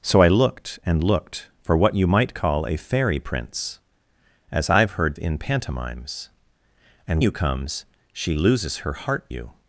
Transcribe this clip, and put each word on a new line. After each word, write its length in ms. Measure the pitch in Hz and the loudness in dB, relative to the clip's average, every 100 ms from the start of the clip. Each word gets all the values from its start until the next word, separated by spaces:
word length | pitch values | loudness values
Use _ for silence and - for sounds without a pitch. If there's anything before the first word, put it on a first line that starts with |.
So 200 | - 101 | 4 6
I 60 | 87 | 6
looked 520 | 101 127 - - - | 6 2 0 -16 -8
and 200 | - 82 | 0 0
looked 440 | 87 98 - - - _ | 2 0 -2 -18 -18 _
for 160 | - 82 | 0 4
what 180 | 104 | 4
you 120 | 101 90 | 4 2
might 260 | 101 127 | 2 0
call 320 | - 87 73 | -2 -2 0
a 120 | 65 76 | -2 -6
fairy 420 | - 127 127 73 | -4 -2 -2 -4
prince 600 | - 65 58 - - - _ _ _ _ _ _ _ | -4 -8 -6 -10 -12 -14 _ _ _ _ _ _ _
as 180 | - 78 | -4 2
I've 220 | 90 110 | 2 2
heard 260 | - 80 71 | 0 -2 -2
in 180 | 85 78 | -4 -4
pantomimes, 920 | - 135 - 64 62 60 62 - - _ _ _ _ _ _ _ - | -2 -4 -4 -8 -8 -10 -14 -16 -18 _ _ _ _ _ _ _ -2
and 160 | 80 | 2
you 100 | 90 | 2
comes 540 | - 73 65 67 - - _ _ | 2 -2 -2 -6 -12 -16 _ _
she 240 | - - | -10 -4
loses 440 | 78 92 127 80 - | 2 2 2 -2 -8
her 140 | - | -8
heart 380 | 69 - 139 _ | -8 -6 -6 _
you. 240 | 62 58 _ | -14 -14 _